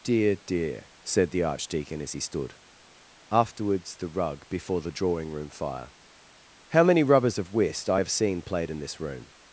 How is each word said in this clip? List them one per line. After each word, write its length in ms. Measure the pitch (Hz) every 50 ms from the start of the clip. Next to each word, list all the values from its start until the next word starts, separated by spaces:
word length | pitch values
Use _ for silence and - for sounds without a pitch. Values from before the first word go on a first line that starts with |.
| -
"Dear, 320 | 123 120 110 107 104 98
dear," 540 | 92 - - 90 85 82 76 64 52 - - - - -
said 280 | - - 107 92 78
the 120 | 90 90 85
archdeacon, 580 | 80 73 69 - - 90 80 73 - 78 76
as 120 | 73 - -
he 60 | 71
stood 360 | - - - 80 67 - - - - - - - - - - - - - - - - -
afterwards 640 | 107 117 117 - - - 107 101 98 95 - - -
the 140 | - 92 85
rug 360 | 78 92 87 78 71 71 - -
before 320 | 95 87 - - 92 87
the 100 | 76 85
drawing 400 | 78 - 95 90 87 82 80 80
room 180 | 78 76 76 73
fire, 420 | - - 82 71 65 64 62 62 - - - - - - - - - - - - - - - -
"how 140 | - 160 170
many 200 | 180 180 165 151
rubbers 340 | 131 139 135 120 123 -
of 140 | - 92 87
whist 380 | 98 113 101 80 78 - - -
I 120 | 92 95
have 100 | 95 -
seen 320 | - - 110 101 95 87
played 280 | - - 98 87 85 76
in 80 | 78 76
this 200 | 71 67 - -
room." 320 | 80 73 67 64 58 - - - - -